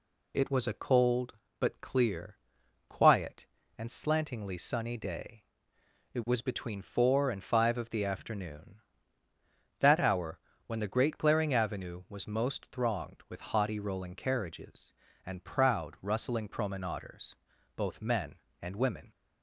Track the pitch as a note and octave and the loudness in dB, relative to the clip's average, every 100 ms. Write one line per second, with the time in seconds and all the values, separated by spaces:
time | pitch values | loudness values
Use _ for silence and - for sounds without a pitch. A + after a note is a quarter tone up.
0 | _ _ _ - C3+ C3 A#2 G#2 - B2+ | _ _ _ -4 0 0 0 -4 4 4
1 | B2 B2 B2+ - _ _ B2 - - C3 | 6 2 -4 -12 _ _ -2 -2 -2 2
2 | A#2 E2+ F#2+ _ _ _ _ _ _ - | 2 0 -8 _ _ _ _ _ _ 6
3 | D#3 A#2 E2+ - - _ _ - A2+ - | 8 8 2 -10 -20 _ _ -10 -6 -4
4 | D3+ D#3 D3+ A#2 G2+ F#2 - A#2+ A2+ A#2+ | 0 0 0 -6 -4 -4 -2 -2 -4 -4
5 | F#2+ E2 - A2 _ _ _ _ _ _ | -4 -6 -8 -16 _ _ _ _ _ _
6 | _ B2+ A#2 B2 - - B2 G2+ - - | _ -6 -2 0 -2 -6 -6 -8 -4 2
7 | B2 C3+ C#3 B2+ - A2+ A#2 A#2+ A#2 A2 | 4 4 2 -4 0 4 4 2 -2 -2
8 | G2 F#2+ - G#2 F2 D2+ F2+ G2+ _ _ | -2 -2 -6 -6 -6 -10 -16 -20 _ _
9 | _ _ _ _ _ _ _ _ C#3 D#3+ | _ _ _ _ _ _ _ _ 4 6
10 | C3 F#2+ E2 E2 _ _ - A2+ G#2 B2+ | 4 2 -2 -10 _ _ -8 -4 0 2
11 | D3 - D3+ D#3 D#3 B2 G#2+ G2+ F2+ F2 | 2 2 2 2 2 2 0 -2 -6 -8
12 | - G2+ - G#2+ B2+ - - - A#2+ G2 | -10 -10 -4 -2 -2 -4 -10 -2 -2 0
13 | D2+ - - F2+ - G#2+ G#2+ G#2+ G2+ F#2+ | -6 -12 -14 -14 -2 0 0 -2 -2 -4
14 | F2+ F2+ C3 C3 F2+ - F2 - - _ | -6 -6 -2 -2 -2 -8 -10 -6 -6 _
15 | _ _ - F#2+ - - C3 G2+ D2+ - | _ _ -10 -10 -4 2 2 2 -4 -8
16 | G2 A2 - A#2 G#2+ - G2+ F#2+ F#2 D2+ | -2 -2 0 -2 -4 -4 -4 -4 -4 -6
17 | - - - - _ _ _ - G2+ - | -8 -14 -16 -16 _ _ _ -4 -4 -4
18 | A2+ A2+ D#2 E2+ _ _ F2 G2 B2+ F#2 | -2 -2 -2 -12 _ _ -10 -2 -2 -2
19 | A2 _ _ _ | -14 _ _ _